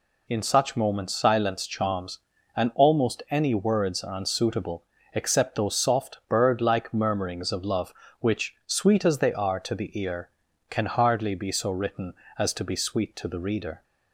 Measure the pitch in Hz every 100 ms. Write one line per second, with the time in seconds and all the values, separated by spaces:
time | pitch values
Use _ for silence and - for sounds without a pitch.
0 | _ _ _ 117 104 135 139 127 107 101
1 | 92 - 113 110 101 95 - - 98 92
2 | 90 - _ _ _ - 117 - 147 160
3 | 123 - - 143 151 107 110 110 98 90
4 | 92 95 98 - 117 113 92 85 _ _
5 | _ 113 - - 127 - 101 - - 127
6 | - - _ 110 127 120 117 113 - 113
7 | 110 101 92 90 90 98 95 95 87 -
8 | - _ 117 104 - _ - - 190 208
9 | 180 147 131 - 101 92 - 101 95 107
10 | 92 87 85 _ _ _ _ - 104 -
11 | 120 117 107 92 98 - 104 92 98 -
12 | 90 - - - 107 - 98 92 - 113
13 | 101 - 92 87 92 107 90 80 _ _
14 | _